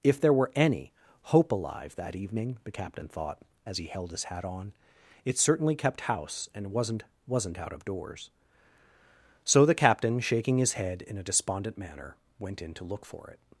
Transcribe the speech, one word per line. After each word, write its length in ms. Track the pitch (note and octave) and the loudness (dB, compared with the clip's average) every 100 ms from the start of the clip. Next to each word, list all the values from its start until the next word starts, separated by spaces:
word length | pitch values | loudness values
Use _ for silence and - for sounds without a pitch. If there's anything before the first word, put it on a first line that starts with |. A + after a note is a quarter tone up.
If 160 | C#3 C3+ | 4 4
there 140 | D#3 | 4
were 180 | C3+ B2+ | 4 2
any 360 | - D#3 E2+ C2+ _ _ _ | 4 2 2 -6 _ _ _
Hope 260 | - D#3+ D#3+ | 4 4 6
alive 440 | G2+ D2+ - D2+ - | 0 -2 -8 -10 -10
that 180 | F2 | -10
evening, 420 | F#2 G2 A2 A#2 A#2 | -8 -6 -4 -4 -8
the 80 | - | -10
Captain 360 | - F2 - D#2 | -10 -10 -10 -10
thought, 300 | - D#2 D2 - _ | -8 -6 -8 -16 _
as 140 | - F2+ | -10 -10
he 80 | |
held 240 | E2 F#2+ F2+ | -8 -8 -8
his 160 | E2 | -8
hat 180 | - F2+ | -8 -6
on, 300 | F#2 F#2 G2 - _ _ _ - | -6 -8 -10 -14 _ _ _ -8
it 140 | B2+ B2+ | -4 2
certainly 380 | - D#3+ D#3 | 2 4 2
kept 260 | D3+ C3+ - | 2 0 0
house, 480 | - G#2+ D2 - - | -4 -4 -4 -10 -12
and 160 | G2+ G2 | -10 -4
wasn't 320 | A2 A2+ A2 - _ - | -2 0 -4 -8 _ -4
wasn't 320 | B2 G2+ E2+ | -2 -2 -6
out 140 | D#2+ | -10
of 120 | - | -8
doors; 460 | - F#2+ - - - _ _ _ _ _ _ _ _ _ _ _ | -6 -6 -6 -12 -18 _ _ _ _ _ _ _ _ _ _ _
so 180 | - C#3 | 4 6
the 120 | D3 | 8
Captain, 440 | E3 C3+ G#2+ A#2 A#2+ | 8 6 6 2 0
shaking 380 | - A#2 A#2+ B2+ | 2 0 2 2
his 160 | B2+ | 2
head 300 | - F#2 F2+ | 0 -4 -6
in 160 | - G2+ | -8 -8
a 40 | |
despondent 540 | F#2 F#2 - G2 A2 - | -2 0 0 -4 -4 -8
manner, 380 | F2+ C#2+ C#2+ - _ _ | -12 -12 -16 -18 _ _
went 240 | G2 G2 | -8 -8
in 100 | E2 | -10
to 100 | E2 | -10
look 220 | F2 G2+ | -8 -8
for 240 | - - - | -10 -16 -16
it. 100 | - _ - | -20 _ -20